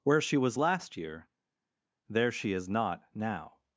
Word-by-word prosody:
Where 150 +2 +6
she 150 - +1
was 130 -3 +3
last 175 +6 +1
year, 80 -1 -9 0.8
there 115 +3 +3
she 110 -3 -2
is 95 -1 -4
not 110 +3 0
now. 110 0 -5
115 Hz, 160 wpm, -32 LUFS, 100-140 Hz, 0.8 s, Where